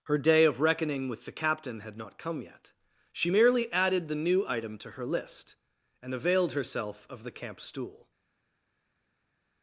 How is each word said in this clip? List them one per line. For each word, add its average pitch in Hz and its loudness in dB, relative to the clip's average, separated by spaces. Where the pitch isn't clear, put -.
Her 147 2
day 160 6
of 135 2
reckoning 151 0
with 120 -8
the - -8
captain 151 -2
had 104 -12
not 110 -12
come 165 -6
yet, - -18
she - 0
merely 233 6
added 185 2
the 151 -2
new 175 2
item 113 -4
to 113 -12
her 123 -8
list, - -6
and 127 -8
availed 165 0
herself 120 -4
of 113 -14
the 123 -10
camp 110 -12
stool. - -10